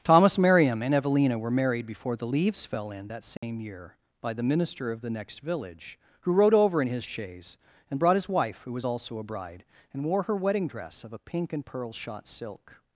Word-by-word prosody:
Thomas 175 +4 +8
Merriam 165 -11 +6
and 135 +4 +2
Evelina 140 -3 +3
were 115 +1 -4
married 125 -2 +1
before 115 +2 -5
the 120 +1 -7
leaves 165 - 0
fell 105 -1 -6
in 100 0 -12
that 115 0 -11
same 115 +2 -8
year, 95 -6 -13 0.2
by 115 -1 -4
the 120 +1 -6
minister 135 -4 0
of 115 - -11
the 120 - -7
next 110 0 -8
village, 140 - -7 0.2
who 180 - 0
rode 205 +4 +6
over 205 -7 +6
in 130 - +1
his 125 -1 -4
chaise, 90 -5 -10 0.3
and 135 - -3
brought 175 +2 +6
his 195 0 -1
wife, 185 -2 -1
who 125 - -10
was 125 +1 -5
also 120 -1 -4
a 110 - -7
bride, 95 -4 -10 0.3
and 140 +2 -5
wore 190 +4 0
her 210 +1 -1
wedding 195 -1 0
dress 135 - -11
of 115 0 -14
a - - -11
pink 170 -1 -6
and 150 -4 -5
pearl 120 0 -8
shot - - -10
silk. - - -13
125 Hz, 220 wpm, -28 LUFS, 115-170 Hz, 0.3 s, Thomas